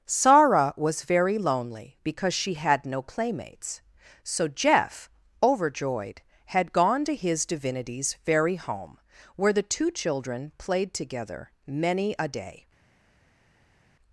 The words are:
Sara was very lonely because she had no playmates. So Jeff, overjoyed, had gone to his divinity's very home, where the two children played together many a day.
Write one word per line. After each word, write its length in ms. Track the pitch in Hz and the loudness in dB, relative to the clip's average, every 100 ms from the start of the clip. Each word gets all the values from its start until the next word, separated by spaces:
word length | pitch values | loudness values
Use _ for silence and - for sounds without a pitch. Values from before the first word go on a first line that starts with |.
Sara 680 | - - 254 285 294 175 139 | -4 2 8 8 8 6 4
was 280 | - 151 156 | 0 -2 -2
very 340 | - 175 180 214 | 0 2 2 0
lonely 600 | 170 127 120 110 123 _ | 0 0 -2 -10 -16 _
because 300 | 156 151 185 | -8 -2 -2
she 220 | - 202 | -2 -4
had 300 | 156 160 139 | -2 2 2
no 180 | 135 131 | 2 -6
playmates. 800 | - - 233 165 62 - - - _ _ - - | -6 -6 -4 -6 -10 -14 -14 -14 _ _ -20 -18
So 240 | - - 160 | -8 -2 -2
Jeff, 600 | 135 277 294 - - - _ _ _ | 0 4 4 2 -10 -20 _ _ _
overjoyed, 800 | 233 262 160 135 139 120 104 - _ _ - | 2 2 -2 -2 -4 -4 -6 -12 _ _ -2
had 260 | 190 175 | 0 2
gone 320 | 180 180 262 | 2 4 2
to 100 | 294 | -2
his 300 | 294 175 160 | -2 0 -2
divinity's 720 | - 156 135 127 123 123 135 - | -2 -4 -4 -4 -8 -6 -6 -4
very 300 | - 156 165 | 0 2 2
home, 440 | 185 143 101 82 - _ - - | -2 -6 -8 -10 -18 _ -20 -20
where 180 | - 202 | 0 2
the 160 | 202 202 | 2 -2
two 220 | - 320 | -2 -2
children 640 | 339 175 135 127 123 147 - | -2 -4 -4 -4 -8 -10 -12
played 360 | - 185 190 | -4 -2 -2
together 580 | - 139 123 107 76 - _ - | -6 -8 -8 -8 -10 -14 _ -8
many 480 | 139 170 185 202 - | -2 -2 0 -2 -4
a 100 | 156 | -6
day. 360 | 127 92 76 _ _ _ _ _ _ _ _ _ _ _ _ _ _ _ | -6 -12 -18 _ _ _ _ _ _ _ _ _ _ _ _ _ _ _